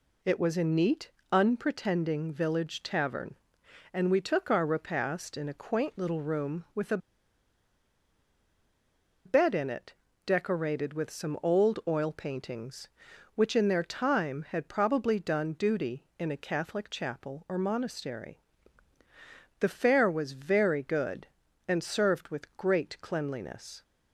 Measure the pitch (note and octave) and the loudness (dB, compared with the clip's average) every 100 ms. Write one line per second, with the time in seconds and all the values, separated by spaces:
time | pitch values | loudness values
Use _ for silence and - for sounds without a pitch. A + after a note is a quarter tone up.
0 | _ _ F#3 E3+ E3+ E3 E3 D#3+ F#3 D#4+ | _ _ 0 2 2 2 2 4 4 2
1 | - _ _ F#3+ G#3 A#3+ D4+ - A3 F3 | -4 _ _ 4 6 4 -2 -2 -2 0
2 | E3 D3+ D#3+ C#3 D#3+ E3 D#3+ - - F3 | 0 -2 -4 -2 0 0 -2 -8 -4 -2
3 | C#3+ B2 - - _ _ _ - - F#3 | 0 -4 -8 -14 _ _ _ -20 -8 -2
4 | F3+ F#3+ F#3+ E4 - G3+ D#3 D#3 - D#3 | 2 2 2 -2 2 2 2 -2 -2 -2
5 | B2 E3+ - - C#3+ C#3+ - A3 G#3 - | -2 -4 -8 -8 -8 -8 -2 -2 -2 -4
6 | F3+ D#3+ D3 D#3 C#3+ E3 - - G3+ G#3 | -4 -2 -2 -2 -2 -6 -6 -6 -2 -4
7 | _ _ _ _ _ _ _ _ _ _ | _ _ _ _ _ _ _ _ _ _
8 | _ _ _ _ _ _ _ _ _ _ | _ _ _ _ _ _ _ _ _ _
9 | _ _ F#3+ C4 E4+ F#3 C3+ A#2+ - _ | _ _ 2 4 4 2 -2 -6 -10 _
10 | _ _ - F3+ - E3+ D#3 D3 C#3+ D3+ | _ _ 0 0 2 -2 0 -2 -2 -4
11 | D3+ - D#3 D3 E3+ F3+ G#3+ A3 - D#3 | -6 -6 -6 -2 2 4 4 2 -2 0
12 | D#3 - D3+ C3+ - A#2+ A#2+ - - _ | 0 -4 -6 -6 -6 -8 -10 -14 -20 _
13 | - - - - G#3+ A#3+ G#3 F3+ E3+ - | -20 -20 -10 0 2 4 4 2 0 -2
14 | C4 C4+ D#3 C3+ D#3+ E3+ - - G#3 C4+ | 0 2 0 -4 -4 -6 -4 0 2 2
15 | A3+ G#3+ F3 D#3 D#3 D3+ G#3 G#3+ C3+ B2+ | 2 -2 0 0 0 0 0 2 -2 -4
16 | _ - E3 C#3+ - D3+ E3 G3+ - - | _ -6 -4 -4 -4 -4 -2 -8 -8 -6
17 | C#3+ A#2+ C3+ C#3+ - F#3 F#3+ A3+ B3+ - | -6 -6 -10 -12 -6 -2 0 0 -4 -6
18 | D3 A2+ - - _ _ _ _ _ _ | -8 -8 -12 -16 _ _ _ _ _ _
19 | _ - - - - _ G3 - B3 C#4 | _ -20 -20 -20 -20 _ -2 2 4 6
20 | A3 D#3 C#3+ C3+ C#3+ G3+ G3+ D3 C3+ D#3 | 4 2 -4 -8 2 4 4 2 0 0
21 | A#2+ F#2 - _ _ _ - F3 - - | 0 -4 -12 _ _ _ -2 -2 0 2
22 | G3+ E3+ - D3 - - F#3+ F#3 - - | 2 2 -2 -10 -10 -4 2 2 0 -12
23 | - E3 C#3+ C3 D#2+ - - - _ _ | -4 -2 -2 -4 -8 -10 -14 -18 _ _
24 | _ | _